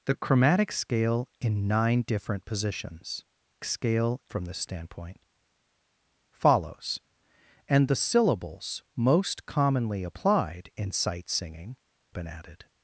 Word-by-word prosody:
The 135 - +1
chromatic 145 +12 +4
scale 115 +1 0
in 105 -4 -1
nine 115 +3 +3
different 105 -4 -3
positions, 100 -6 -5 0.4
scale 115 +2 0
from 90 - -6
this 90 +1 -8
standpoint, 85 0 -8 1.1
follows, - - +2 0.7
and 140 -1 +5
the 140 - +3
syllables 215 - +1
most 135 +11 +2
commonly 125 - 0
applied 90 - 0
in 100 -2 -5
sight 85 -1 -1
singing 85 +7 -4 0.3
been 85 -2 -9
added. 80 0 -15
115 Hz, 110 wpm, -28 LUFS, 90-130 Hz, 1.1 s, and